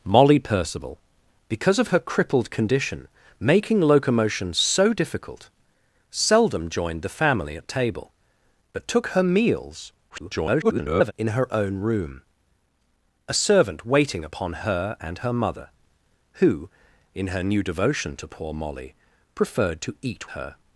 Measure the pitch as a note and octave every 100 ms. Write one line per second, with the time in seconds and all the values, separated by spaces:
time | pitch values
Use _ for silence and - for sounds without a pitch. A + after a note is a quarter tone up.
0 | F2+ G#2+ C#3+ D3 - G2+ F2 D2 B1+ C#2+
1 | _ _ _ _ _ A2 - G3+ A#3 F3
2 | - - - C3 A2+ - G#2+ C3+ - C#2+
3 | - _ _ _ G#2+ F#3+ G#3 A3 D#3 D3
4 | C#3 A#2 G#2+ - F#2 E2 - - G3+ A3+
5 | D#3+ - - B1 - _ _ _ _ _
6 | _ - - A3 G#3+ F2 E2 F#2 E2+ E2
7 | F2+ - D#3 A#2+ D2 D#2 - C3 A#2+ -
8 | - _ _ _ _ _ _ - - A#3+
9 | - F#3 F#3 F#3 A3+ E2+ C#2 D#2+ - _
10 | _ - - - D#2+ C3+ A3 F#2+ D2 E2+
11 | A2 - A2 A#2 B2+ A2 G2+ G2 G#2+ A2
12 | D#2 C2 _ _ _ _ _ _ _ _
13 | _ _ - B2 - G3 A2+ E2 A2+ C#3
14 | D3 F#2 D#2 - F2+ E2+ A2 F2+ G2 -
15 | D#2+ F2+ B2 A#2+ G#2 D#2+ - _ _ _
16 | _ _ _ - F3 E2 D#2+ _ _ _
17 | _ - F#2+ F#2+ F#2 G#2 F#2+ E2 A2 D3+
18 | - C#2 E2 - D#2+ D#2 D2+ C2 C2 _
19 | _ _ _ - G#2+ - F#2+ D#2+ - -
20 | C3 - - - C2+ - _